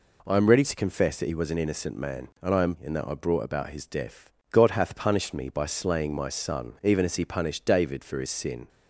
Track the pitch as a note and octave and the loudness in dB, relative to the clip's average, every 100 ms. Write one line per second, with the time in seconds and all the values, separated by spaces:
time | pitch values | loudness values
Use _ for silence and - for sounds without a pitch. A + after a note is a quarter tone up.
0 | _ _ - G2 G#2 B2 C#3+ - F#2+ - | _ _ 0 4 8 6 6 -2 -4 2
1 | F2 - C#2 E2 D#2 E2 D#2 D2+ - G1+ | 0 0 -4 -4 -2 -2 -2 -4 -8 -8
2 | C#2+ C2 B1+ _ F2+ F#2+ F2 E2 D2 D#2 | -8 -8 -12 _ 0 2 2 -2 -6 -6
3 | - D2 F2 E2+ A#1+ C#2+ C#2 D2+ - D2+ | -4 -4 0 -2 -2 -6 -6 -12 -8 -8
4 | A#1 - - _ _ A2+ A#2 G#2+ F2+ - | -8 -12 -20 _ _ 6 6 6 -2 0
5 | G#2+ G2+ - D2 C2 C#2+ D2 - F#2+ E2 | 0 0 -2 -6 -6 -4 -4 -4 -2 -2
6 | D2+ C#2+ C#2 - - D2 A#1+ - G#2 F#2+ | -2 -4 -6 -6 -6 -6 -8 -2 2 2
7 | F2+ - E2+ F#2 E2 - - F#2 D#2 C2+ | 2 -2 -4 -2 -4 -4 2 2 2 -4
8 | - C#2 C2 - D2 A#1+ A#1+ _ | -8 -8 -6 -6 -6 -8 -14 _